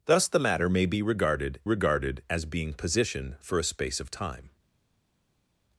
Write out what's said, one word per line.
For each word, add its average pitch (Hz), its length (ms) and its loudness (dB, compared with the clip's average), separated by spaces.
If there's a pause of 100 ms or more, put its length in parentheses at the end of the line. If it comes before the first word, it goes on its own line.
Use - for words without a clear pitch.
Thus 175 220 6
the 175 120 2
matter 90 300 2
may 92 160 4
be 98 160 0
regarded 78 600 0
regarded 76 680 0
as 82 160 -2
being 78 280 -4
positioned 67 680 -2
for 87 200 -2
a 73 40 0
space - 360 -4
of 67 120 -10
time. 67 420 -10 (1200)